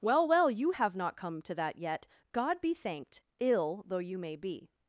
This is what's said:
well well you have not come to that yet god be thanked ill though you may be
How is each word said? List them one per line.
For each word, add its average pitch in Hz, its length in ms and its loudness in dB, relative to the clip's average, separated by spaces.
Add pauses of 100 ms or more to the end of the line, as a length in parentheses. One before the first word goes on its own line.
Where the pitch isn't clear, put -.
well 285 260 4
well 330 220 6
you 254 220 0
have 214 260 0
not 180 220 -2
come 165 240 -6
to 175 140 -8
that 160 220 -4
yet 160 300 -6 (240)
god 294 300 -2
be 330 120 0
thanked 156 480 -8 (200)
ill 196 440 2
though 185 120 -4
you 180 200 -6
may 160 200 -8
be 170 320 -8 (180)